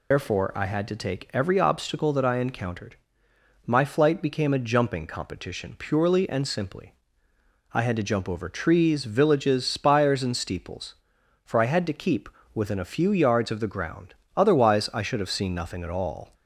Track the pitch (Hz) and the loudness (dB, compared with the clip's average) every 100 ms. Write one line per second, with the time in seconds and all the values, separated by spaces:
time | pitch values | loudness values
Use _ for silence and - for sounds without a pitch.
0 | _ 143 - 101 95 101 95 104 107 107 | _ 0 2 0 0 -2 -2 -2 -4 -6
1 | 101 95 - 123 165 190 160 160 - - | -6 -6 -4 -2 0 2 2 2 -4 -4
2 | 151 139 127 123 123 - 92 90 - - | -2 0 0 0 -2 -4 -10 -10 -14 -20
3 | _ _ _ _ _ _ - 120 143 - | _ _ _ _ _ _ 0 2 2 4
4 | 151 165 156 - 147 135 117 120 120 87 | 4 4 -4 -2 0 0 2 2 2 -2
5 | 82 - 80 - 95 87 - - - 151 | -8 -10 -10 -10 -10 -10 -12 -14 -2 0
6 | 175 185 190 135 139 - 98 - - _ | 2 2 0 -4 -4 -4 -6 -10 -18 _
7 | _ _ _ _ _ _ _ 120 117 113 | _ _ _ _ _ _ _ -2 -2 -2
8 | 101 104 92 85 85 - - 170 165 147 | -2 -4 -4 -8 -8 -4 2 2 2 0
9 | 120 107 156 143 139 131 - - 147 147 | -4 0 2 4 2 0 -2 0 4 4
10 | 143 135 127 123 - 90 - - - _ | 4 2 -2 -4 -4 -6 -8 -14 -16 _
11 | _ _ _ _ _ 117 117 170 170 143 | _ _ _ _ _ 2 2 2 0 -2
12 | - 117 - _ _ - 101 98 90 - | 0 0 -4 _ _ -4 -2 -2 -4 0
13 | 180 202 135 117 113 107 110 98 82 - | 2 4 4 4 0 -4 -4 -4 -6 -8
14 | 95 - _ - 208 151 113 104 - 117 | -18 -20 _ 2 4 6 6 6 2 -4
15 | 101 117 92 - 95 87 85 90 85 87 | -4 -4 -4 -2 -2 -2 -6 -8 -6 -4
16 | 90 52 - _ | -4 -6 -16 _